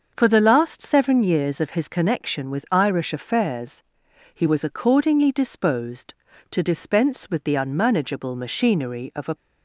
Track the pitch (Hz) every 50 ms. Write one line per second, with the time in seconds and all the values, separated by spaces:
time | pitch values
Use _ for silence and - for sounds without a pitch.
0 | _ _ _ - 240 226 226 220 214 220 233 285 330 320 - - - - - 285
1 | 262 269 262 247 220 185 170 151 143 143 143 - 160 - - 175 151 - - 180
2 | 165 185 247 - - - - - 131 135 139 143 - _ 185 185 196 208 185 175
3 | 156 - - 147 - - 233 233 208 160 127 120 123 - - - _ _ _ _
4 | _ _ _ _ - _ _ - 170 156 156 147 - 151 _ - - 233 262 285
5 | 285 311 302 294 294 277 262 - 269 - - _ - 165 131 120 117 117 123 120
6 | - - - _ _ _ _ - _ _ - 190 165 180 170 - - - - 208
7 | 254 285 254 - - - 180 156 _ 151 143 139 135 135 135 156 208 254 233 165
8 | 139 - 143 131 - 127 127 123 123 117 - - 240 240 214 165 131 123 123 120
9 | 123 139 _ - 135 - 156 _ _ _ _ _